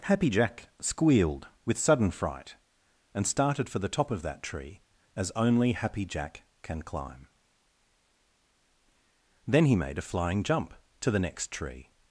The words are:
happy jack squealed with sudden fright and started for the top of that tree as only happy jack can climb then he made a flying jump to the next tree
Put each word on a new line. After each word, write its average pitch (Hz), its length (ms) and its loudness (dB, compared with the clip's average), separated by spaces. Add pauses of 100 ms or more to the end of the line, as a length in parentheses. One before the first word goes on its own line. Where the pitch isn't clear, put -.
happy 196 260 4
jack 107 380 0 (100)
squealed 87 680 2 (160)
with 113 140 0
sudden 127 320 2
fright 69 460 -6 (580)
and 101 140 -2
started 139 420 0
for - 80 -6
the 98 100 -2
top - 220 -2
of 92 140 -4
that 76 180 -8
tree 73 400 -12 (340)
as 95 200 -4
only 120 380 2
happy 104 320 -4
jack 76 380 -8 (200)
can 80 180 -8
climb 67 460 -10 (2250)
then 151 180 6
he 135 100 6
made 71 240 -2
a - 20 -6
flying 92 420 -2
jump - 300 -2 (280)
to 131 100 2
the 104 80 2
next - 320 -4
tree 64 400 -12 (180)